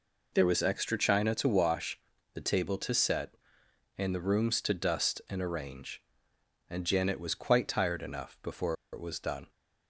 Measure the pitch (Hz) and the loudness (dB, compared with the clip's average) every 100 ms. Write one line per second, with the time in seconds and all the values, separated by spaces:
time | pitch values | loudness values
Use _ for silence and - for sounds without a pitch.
0 | _ _ _ - 180 180 90 - - 110 | _ _ _ 4 4 4 2 0 -2 0
1 | - 101 107 113 131 98 85 85 - - | 2 4 2 2 2 4 4 0 -4 -10
2 | _ _ _ - - 98 87 98 - - | _ _ _ -8 0 0 0 -2 -2 0
3 | - 80 69 _ _ _ _ _ _ - | 2 0 -2 _ _ _ _ _ _ -4
4 | 98 90 87 104 113 113 - 92 90 80 | -2 0 2 2 2 0 -2 0 0 0
5 | - - - 95 90 82 69 67 67 - | -2 -4 -8 -4 -2 -4 -6 -10 -12 -14
6 | _ _ _ _ _ _ _ 87 87 92 | _ _ _ _ _ _ _ -6 0 2
7 | 92 90 85 - - 123 104 - 92 85 | 2 -2 -4 -6 2 2 2 0 0 -2
8 | 78 71 64 - 85 - 87 80 _ 58 | -6 -8 -10 -10 -10 -4 -4 -4 _ -10
9 | 85 80 - 69 - _ _ _ | -8 -6 -6 -8 -12 _ _ _